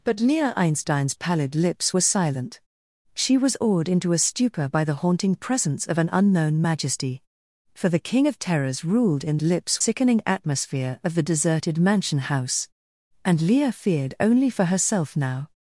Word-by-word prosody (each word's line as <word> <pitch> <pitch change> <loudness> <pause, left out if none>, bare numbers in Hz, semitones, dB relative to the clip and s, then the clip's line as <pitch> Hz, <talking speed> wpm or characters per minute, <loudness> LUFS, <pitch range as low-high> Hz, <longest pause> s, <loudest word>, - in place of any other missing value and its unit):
But 230 -3 -1
Leah 270 +2 +2
Einstein's 150 -5 0
pallid 155 -6 -3
lips 170 +4 0
were 185 - +1
silent. 155 -9 +1 0.5
She 260 0 +3
was 265 -2 +1
awed 190 -7 0
into 180 -1 +1
a - - +2
stupor 165 - +1
by 155 +2 0
the 155 0 -4
haunting 180 +2 +1
presence 215 - -2
of 170 - -3
an 165 0 +1
unknown 170 -5 +3
majesty. 140 -5 -2 0.5
For 190 - -1
the 170 -1 +1
King 255 - +1
of 295 -6 -1
Terrors 140 -5 -2
ruled 185 - +1
in 150 -1 -1
lips 170 +3 0
sickening 235 0 +2
atmosphere 140 -6 -3
of 180 -3 -3
the 170 - +1
deserted 160 +1 0
mansion 180 -3 +2
house, 135 -2 -2 0.6
and 175 -4 +2
Leah 245 - +2
feared 155 -11 -3
only 245 +6 +4
for 205 -4 0
herself 185 - 0
now! 135 0 -3
170 Hz, 165 wpm, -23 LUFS, 150-205 Hz, 0.6 s, only